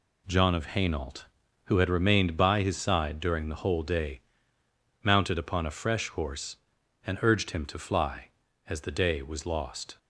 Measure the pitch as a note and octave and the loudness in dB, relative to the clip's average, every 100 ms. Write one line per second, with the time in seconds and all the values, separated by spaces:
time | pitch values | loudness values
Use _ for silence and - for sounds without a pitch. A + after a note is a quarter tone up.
0 | _ _ - F#2 F#2 E2+ D2+ - F#2 D2+ | _ _ 0 4 4 2 -2 -2 0 -2
1 | C2 - - _ _ _ - G2 F2+ F2+ | -6 -12 -20 _ _ _ 0 2 4 4
2 | F#2+ G2+ F2+ D#2+ F#2+ G#2 G2 F2+ - F2+ | 4 4 4 4 4 4 0 -2 0 0
3 | D2+ D2+ F2 E2 D#2 D2+ G2+ E2 D#2+ E2+ | 0 -4 -2 -2 -4 -4 -2 -2 -2 -2
4 | D2+ C2+ _ _ _ _ _ _ _ _ | -4 -10 _ _ _ _ _ _ _ _
5 | G#2 G2+ F#2 E2+ D#2+ F2+ D#2+ - A2+ A2 | 2 4 4 -4 -2 -4 -4 -4 -2 -2
6 | - - D2+ C#2 - - _ _ _ _ | -4 -6 -6 -6 -12 -14 _ _ _ _
7 | - F#2+ A2+ G#2+ - F2 D2 D#2 - F#2 | -8 0 4 4 0 -6 -6 -10 -2 0
8 | D2+ C2 - _ _ _ - D#2 - D2+ | 0 -4 -16 _ _ _ -10 -8 -6 0
9 | F2+ D2+ C2+ D#2 F2 D#2+ C2+ - - - | 0 0 -6 -8 -4 -4 -4 -10 -14 -18